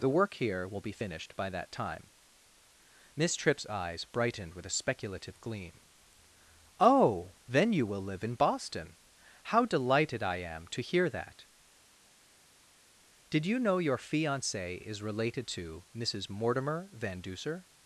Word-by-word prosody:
The 135 - +4
work 195 +8 +4
here 90 -7 -2
will 100 +1 -8
be 105 -4 -7
finished - - -7
by - - -3
that - - -7
time." - - -6 1.1
Miss 170 +4 +3
Tripp's 155 -3 +2
eyes 90 -5 -4
brightened 120 -8 -2
with 90 -1 -14
a - - 0
speculative - - -4
gleam. 100 -7 -10 1.0
"Oh, 90 +3 +7 0.2
then 145 - +5
you 140 - +3
will 100 -1 -4
live 95 -2 -8
in 115 +2 -3
Boston! 150 - 0 0.5
How 235 - +5
delighted 140 - +3
I 90 -3 0
am 85 -1 -9
to 125 - -4
hear 180 +7 +3
that! - - -9 1.8
Did 155 +2 +2
you 225 +5 +3
know 195 -7 +3
your 145 -8 +2
fiancé 135 - -1
is 110 -1 -9
related 115 +3 -3
to 85 0 -11
Missus 110 -4 -3
Mortimer 130 - -1
Van 95 -6 -6
Duser? 150 - -7
115 Hz, 145 wpm, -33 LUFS, 95-155 Hz, 1.8 s, Oh